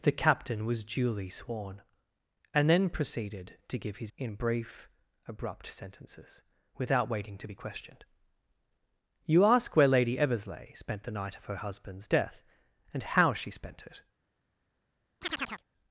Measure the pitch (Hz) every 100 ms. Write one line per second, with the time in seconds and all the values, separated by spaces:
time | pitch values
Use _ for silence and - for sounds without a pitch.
0 | 151 - 156 139 - 107 110 117 107 -
1 | 123 104 92 - - 113 98 98 _ _
2 | _ _ _ _ _ 147 147 175 190 -
3 | 147 - 104 98 90 - - 120 104 101
4 | 107 - 123 104 120 117 113 - - _
5 | _ _ - 107 113 87 - - 98 -
6 | 131 - - - _ _ _ - 123 131
7 | 117 110 101 98 104 101 107 - - -
8 | - _ _ _ _ _ _ _ _ _
9 | _ _ - 160 208 240 - - 139 131
10 | 120 123 143 113 101 82 - - - 104
11 | - 107 98 - - 98 104 98 - 95
12 | 98 151 98 - _ _ _ _ _ 139
13 | - - 165 110 107 - - - - -
14 | _ _ _ _ _ _ _ _ _ _
15 | _ _ - 302 262 208 _ _ _